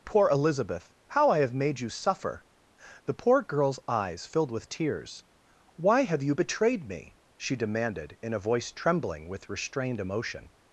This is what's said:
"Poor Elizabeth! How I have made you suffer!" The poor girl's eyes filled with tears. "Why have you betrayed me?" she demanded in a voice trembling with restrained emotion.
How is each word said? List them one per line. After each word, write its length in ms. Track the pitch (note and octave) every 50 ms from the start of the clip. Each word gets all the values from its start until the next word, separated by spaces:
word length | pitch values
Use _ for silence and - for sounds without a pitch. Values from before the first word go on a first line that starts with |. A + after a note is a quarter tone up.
| _
"Poor 280 | - - G#3+ G3+ -
Elizabeth! 640 | C#3+ C#3 C#3+ D#3+ D3 C3+ A#2 F#2 F2+ F2 - - _ _ _ _
How 200 | - C#4+ D4+ C#4
I 80 | G3 D#3
have 120 | C#3+ A#2+ A#2+
made 260 | C3 C3+ D3 C#3+ B2
you 80 | B2
suffer!" 560 | A2 - - - G3 F#3+ - - F2+ - - _ _ _ _ _ _ _ _ - - - - _
The 80 | - C3+
poor 300 | - - A#3+ B3+ C#4 G#3+
girl's 360 | - D3 C#3+ C#3+ C#3 C3 - _
eyes 380 | - A#2+ A2 G2 F#2 E2+ - -
filled 240 | - - D#3+ D#3+ B2+
with 180 | A2+ A2 -
tears. 560 | - - - D#3+ D3 G#2 D#2+ - - - - _ _ _ _ _ _ _ _ _ _ _
"Why 300 | - D#3+ G3 A3+ C4 C#4
have 180 | F#3+ E3 C#3+ C3+
you 100 | C#3+
betrayed 560 | C#3+ D3 E3+ - - - G#3+ A#3 B3+ G#3 D3
me?" 300 | G2+ F#2 D2+ - - _ _ _ _ _
she 220 | _ - - C3+
demanded 600 | A#2 A#2 G#2+ G#2+ A2+ A#2 A#2 G2 E2+ D2+ D2 - _
in 100 | - A2+
a 140 | A2+ G#2 F#2+
voice 240 | G#2+ A#2+ A#2+ A2+ -
trembling 560 | - - - E3 F3 F3 B2 G2 E2 D2+ D#2
with 220 | E2 F#2+ F#2+ - -
restrained 500 | G2+ F#2 - - - C#3 B2+ B2+ B2 G2+
emotion. 540 | F#2+ F#2 G2 A2+ A#2+ - - D#2+ - - _ _ _ _